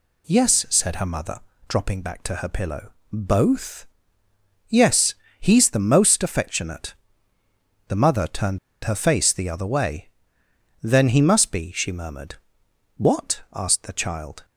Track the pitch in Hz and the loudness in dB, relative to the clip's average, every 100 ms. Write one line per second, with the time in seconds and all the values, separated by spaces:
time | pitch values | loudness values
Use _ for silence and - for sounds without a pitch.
0 | _ _ - 202 254 - - - 92 - | _ _ 0 2 2 0 0 -2 -2 -4
1 | 90 80 80 - - _ - - - 95 | -4 -4 -8 -12 -16 _ -4 -2 -2 -6
2 | 90 - - 90 90 - 90 73 - _ | -8 -10 -8 -6 -6 -4 -4 -6 -12 _
3 | _ 107 95 101 180 262 - - - _ | _ -8 0 2 4 0 -4 -16 -20 _
4 | _ _ _ _ _ _ _ 226 214 - | _ _ _ _ _ _ _ 4 4 4
5 | - - _ _ - 240 - 110 101 151 | -2 -4 _ _ 4 6 4 2 4 4
6 | 208 - - - - - 82 - - - | 4 2 0 -2 -4 -6 -8 -10 -14 -18
7 | _ _ _ _ _ _ _ _ _ 98 | _ _ _ _ _ _ _ _ _ 2
8 | 147 120 82 - 98 95 _ _ - 104 | 2 2 -4 -2 -4 -4 _ _ -6 -2
9 | - 123 - - 92 85 95 139 104 85 | 0 2 0 -2 -6 -6 -4 -2 -4 -6
10 | - _ _ _ _ _ _ _ 113 131 | -14 _ _ _ _ _ _ _ 2 4
11 | 135 135 147 214 - 92 82 - - 87 | 6 4 4 4 2 -4 -8 -8 -6 -6
12 | 82 71 - - _ _ _ _ _ - | -10 -10 -14 -18 _ _ _ _ _ 0
13 | 143 - - - - 104 92 - - - | 0 0 -4 -12 -10 -10 -4 -4 -4 -8
14 | 95 82 76 - _ | -6 -8 -10 -16 _